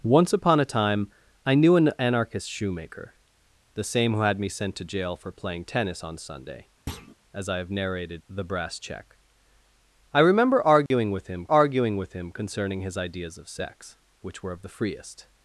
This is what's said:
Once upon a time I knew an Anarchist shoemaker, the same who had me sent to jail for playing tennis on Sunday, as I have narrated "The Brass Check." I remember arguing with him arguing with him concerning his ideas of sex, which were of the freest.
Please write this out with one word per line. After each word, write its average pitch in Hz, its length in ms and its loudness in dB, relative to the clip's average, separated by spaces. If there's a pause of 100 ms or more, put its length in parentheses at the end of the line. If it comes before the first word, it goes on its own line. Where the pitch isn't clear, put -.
Once 147 300 6
upon 170 260 4
a 139 60 2
time 104 420 0 (380)
I 135 80 2
knew 160 220 6
an 160 240 4
Anarchist 120 500 -2
shoemaker, - 640 -8 (640)
the 107 80 -6
same 117 320 0
who 107 60 0
had 104 180 2
me 101 100 -4
sent 98 280 -8
to 92 80 -10
jail 90 300 -6
for - 160 -14
playing 87 340 -10
tennis 117 380 -6
on 82 140 -10
Sunday, 67 520 -16 (640)
as 98 160 -8
I 92 80 -2
have 90 120 -8
narrated 92 580 -6
"The 95 160 -8
Brass 87 340 -6
Check." - 380 -14 (960)
I 143 60 6
remember 220 420 6
arguing 131 520 4
with 95 160 -4
him 87 180 -8
arguing 127 520 4
with 92 160 -6
him 90 180 -8
concerning 98 480 -4
his 92 160 -6
ideas 87 420 -8
of 80 120 -20
sex, - 480 -12 (240)
which 92 200 -12
were 90 120 -8
of 87 80 -14
the 95 100 -16
freest. - 560 -6 (160)